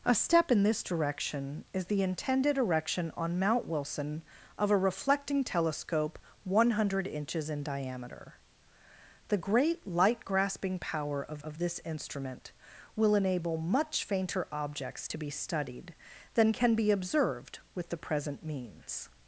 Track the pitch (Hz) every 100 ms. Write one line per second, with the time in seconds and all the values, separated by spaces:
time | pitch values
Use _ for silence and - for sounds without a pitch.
0 | - 233 - 339 330 214 202 226 - 165
1 | 147 143 - 143 139 147 - 190 180 202
2 | 185 180 - 262 285 269 220 160 - -
3 | 165 - 165 175 190 240 160 160 139 -
4 | 143 151 - - - - 202 202 190 -
5 | - 277 - 277 254 180 165 - - 156
6 | 151 - - - 185 196 233 214 208 196
7 | 175 151 147 170 151 147 143 139 131 127
8 | 123 135 - - _ _ _ _ - -
9 | - - - 196 196 226 302 339 - 170
10 | 196 240 - 190 196 - 185 185 - 156
11 | 147 143 - 147 156 156 175 - 170 156
12 | - 143 135 127 - - - - - -
13 | 214 208 190 185 165 160 160 240 311 -
14 | - 190 185 196 - 151 151 147 127 -
15 | - 156 147 - - 160 139 123 165 -
16 | - - - - 220 - 247 226 208 196
17 | 185 302 196 123 127 - - 185 - 165
18 | - 151 143 143 160 147 120 80 - -
19 | - -